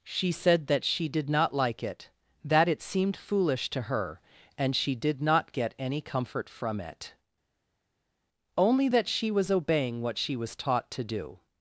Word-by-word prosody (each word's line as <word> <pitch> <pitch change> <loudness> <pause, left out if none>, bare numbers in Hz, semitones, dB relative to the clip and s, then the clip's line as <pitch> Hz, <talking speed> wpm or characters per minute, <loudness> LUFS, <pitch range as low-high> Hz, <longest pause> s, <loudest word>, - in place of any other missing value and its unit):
She 180 -2 -1
said 170 -2 +3
that 140 -1 +2
she 165 - +1
did 150 -1 -3
not 150 +1 +3
like 130 -4 0
it, - - -7 0.3
that 155 +2 +5
it 165 - 0
seemed 195 0 -1
foolish 175 - 0
to - - -3
her - - -4 0.4
and 135 -1 0
she 135 +1 +1
did 145 +4 -2
not 155 +2 +3
get 120 -5 -3
any 135 +3 -3
comfort 125 -4 -5
from 110 -4 -5
it, 80 -5 -12 1.4
only 250 +9 +5
that 240 -3 +3
she 225 - 0
was 200 -2 +1
obeying 150 -10 +1
what 120 -3 -3
she 140 - -1
was 115 -2 -6
taught - - -1
to - - -5
do. - - -7
150 Hz, 175 wpm, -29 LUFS, 130-175 Hz, 1.4 s, that